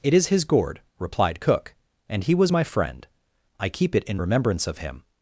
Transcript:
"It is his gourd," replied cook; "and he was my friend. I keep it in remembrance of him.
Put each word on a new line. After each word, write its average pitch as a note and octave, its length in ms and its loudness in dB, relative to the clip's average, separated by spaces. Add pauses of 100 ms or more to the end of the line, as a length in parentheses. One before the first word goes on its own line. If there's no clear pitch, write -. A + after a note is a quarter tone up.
"It C#3+ 120 2
is F3+ 180 4
his F#3 120 0
gourd," D#2+ 360 0 (160)
replied F2 420 -2
cook; - 360 0 (340)
"and G2+ 140 -4
he C#3 100 2
was F3+ 180 4
my E3+ 140 2
friend. B1+ 420 -4 (540)
I G2 80 -4
keep - 300 -2
it - 80 0
in G2 160 -4
remembrance G2+ 480 0
of E2 100 -8
him. C2+ 260 -12 (180)